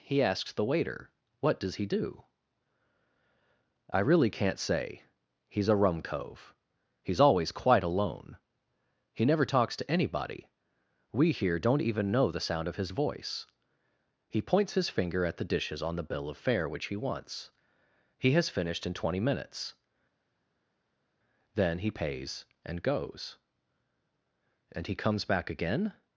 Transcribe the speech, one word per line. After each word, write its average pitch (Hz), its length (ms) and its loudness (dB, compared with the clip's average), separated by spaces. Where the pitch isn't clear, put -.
He 139 180 2
asks 95 300 2
the 107 140 0
waiter: 123 460 -2
"What 147 200 2
does 92 160 -4
he 104 100 -2
do?" 165 400 -4
"I 95 100 2
really 131 300 6
can't 98 300 0
say. - 440 -2
He's 104 220 0
a 107 60 8
rum 92 260 4
cove... - 520 -8
He's 87 160 -2
always 98 320 6
quite 117 320 4
alone.... 87 540 -4
He 110 120 2
never 151 200 4
talks 120 320 2
to - 140 -6
anybody... 82 580 -4
We 156 200 4
here 87 280 0
don't 123 220 2
even 104 300 0
know 117 200 2
the 85 80 -4
sound 82 280 -2
of 87 100 -6
his 90 140 -4
voice.... - 560 -6
He 110 120 -2
points 196 340 2
his 185 140 0
finger 90 360 0
at 85 140 -2
the - 60 -4
dishes 80 380 -2
on 82 140 -2
the 82 80 -4
bill 73 240 -6
of 73 80 -10
fare 95 320 0
which 73 180 -8
he 101 100 -6
wants.... - 540 -8
He 131 140 4
has 165 160 4
finished 85 380 -2
in 90 80 -2
twenty 85 240 0
minutes; 107 560 -4
then 90 240 2
he 107 120 -2
pays 69 540 -6
and 85 180 -6
goes...." - 560 -4
"And 87 160 -8
he 98 80 -4
comes 107 300 0
back 90 260 -2
again?" 113 420 -2